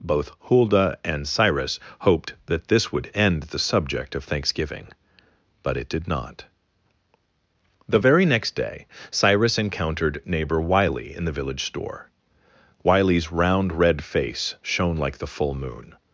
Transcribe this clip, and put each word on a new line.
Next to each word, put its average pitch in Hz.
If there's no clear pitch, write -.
Both 76
Huldah 101
and 76
Cyrus 76
hoped -
that 82
this 110
would 69
end 92
the -
subject 69
of 78
Thanksgiving; -
but 67
it 67
did 82
not. 67
The 113
very 139
next 131
day 58
Cyrus 104
encountered 82
neighbor 80
Wiley 82
in 87
the 78
village 67
store. -
Wiley's 90
round 90
red 82
face -
shone 85
like 71
the 67
full 71
moon. 65